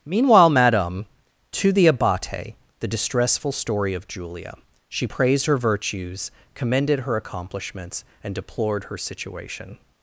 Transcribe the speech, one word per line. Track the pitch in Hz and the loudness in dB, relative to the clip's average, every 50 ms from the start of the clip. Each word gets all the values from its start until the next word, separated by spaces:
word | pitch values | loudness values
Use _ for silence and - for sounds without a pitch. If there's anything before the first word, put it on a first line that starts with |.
| _ | _
Meanwhile | 147 175 220 262 277 226 196 175 165 | -2 0 2 4 8 8 8 8 8
madame | 147 131 123 120 107 104 87 87 92 95 104 _ _ _ _ _ _ _ _ _ | 8 6 6 6 4 2 0 -2 -4 -8 -8 _ _ _ _ _ _ _ _ _
to | - - - 196 | -8 0 2 2
the | 190 196 175 | 4 6 6
Abate | 165 143 120 127 107 92 95 - - - 92 - 110 - _ _ _ _ _ | 6 4 4 2 2 2 0 -4 -8 -10 -10 -10 -12 -14 _ _ _ _ _
the | - | -6
distressful | 104 110 110 - - - 123 120 123 - - - 143 | -4 -2 -2 -4 0 0 2 2 2 2 0 0 -4
story | 135 - - - 107 104 101 98 92 | -4 -4 -4 -2 -2 0 0 -2 -2
of | 90 - | -4 -8
Julia. | - - 98 87 85 87 85 85 92 - - _ _ _ _ _ _ | -10 -10 -10 -10 -8 -10 -10 -12 -12 -16 -16 _ _ _ _ _ _
She | - - 139 | -6 -6 -6
praised | - - - 135 127 135 135 - | -6 0 0 2 4 4 2 2
her | - 147 | 2 0
virtues, | 131 123 113 104 101 - - - 95 90 90 92 95 - - _ _ _ _ _ | 2 2 0 0 0 -2 -6 -6 -6 -8 -8 -8 -8 -10 -10 _ _ _ _ _
commended | - 127 117 120 135 143 139 147 131 | -4 -2 0 0 0 2 0 0 -2
her | 120 135 117 | 0 -2 -4
accomplishments, | 110 - - - 92 90 92 - 98 - - - 95 90 90 - - - _ _ _ - | -4 -4 -6 -8 -8 -8 -6 -8 -10 -10 -10 -10 -12 -10 -8 -10 -10 -12 _ _ _ -8
and | 107 95 | -8 -6
deplored | 95 - - - - 110 107 104 104 101 | -6 -10 -8 -4 -2 -2 0 -2 -4 -4
her | - 101 | -8 -10
situation. | 87 - - - - - 92 92 85 87 85 - - 95 98 101 - _ _ _ _ | -8 -8 -8 -8 -10 -12 -10 -10 -12 -12 -12 -12 -12 -12 -14 -16 -18 _ _ _ _